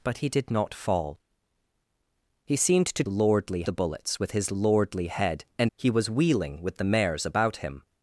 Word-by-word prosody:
But 125 -1 -3
he 145 - -2
did 140 -2 -1
not 105 -3 -1
fall. 85 -7 -3 1.2
He 145 - -1
seemed 180 +5 +5
to - - 0
lordly 100 -3 +1
the 100 - -2
bullets 90 - -3
with - - -3
his 100 -2 -1
lordly 100 -3 +1
head 80 -2 -3
and 120 -2 +3
he 130 - +2
was 115 -1 +1
wheeling 110 - +1
with 95 0 -5
the 100 - -4
mares 100 -7 +1
about 110 +1 +1
him. 70 -2 -10
105 Hz, 180 wpm, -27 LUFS, 90-115 Hz, 1.2 s, seemed